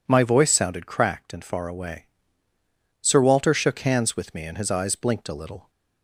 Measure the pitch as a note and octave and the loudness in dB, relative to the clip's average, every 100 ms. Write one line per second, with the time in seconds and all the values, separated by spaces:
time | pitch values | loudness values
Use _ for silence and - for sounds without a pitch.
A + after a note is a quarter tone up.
0 | - B2+ A#2 A#2+ D3+ - F2+ F2+ - - | 4 2 4 4 4 2 0 -6 -8 0
1 | A2 F2 - F2 - F2+ F2 F2+ F2 D#2 | 0 0 -12 -16 -8 -8 -6 -8 -10 -12
2 | _ _ _ _ _ _ _ _ _ _ | _ _ _ _ _ _ _ _ _ _
3 | - D3 B2+ C3+ - D3 D3 - C3+ B2+ | 2 4 6 4 2 2 0 -2 0 0
4 | A2+ - - E2+ D#2+ E2+ G2+ F#2 G2 - | 0 -6 -8 -10 -10 -8 -4 -2 -4 -4
5 | A#2+ A2 - D2+ D#2 - _ _ _ _ | -2 -4 -6 -10 -12 -14 _ _ _ _